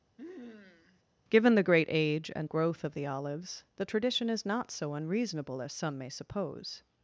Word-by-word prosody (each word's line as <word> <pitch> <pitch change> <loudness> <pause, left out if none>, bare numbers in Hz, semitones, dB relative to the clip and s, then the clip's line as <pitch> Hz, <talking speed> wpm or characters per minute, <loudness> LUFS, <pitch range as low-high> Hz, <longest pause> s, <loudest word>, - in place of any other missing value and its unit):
Given 225 +1 +8
the 200 - +6
great 170 -3 +6
age 155 0 +1
and 155 -1 -5
growth 160 +2 -1
of 155 0 -5
the 145 -2 -5
olives, 145 +5 -7
the 195 - -3
tradition 235 +3 +1
is 225 -2 -1
not 210 +5 -3
so 150 -2 -5
unreasonable 155 - -3
as 145 - -8
some 150 -4 -5
may 130 -1 -10
suppose. 165 +4 -7
160 Hz, 160 wpm, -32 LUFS, 145-205 Hz, -, Given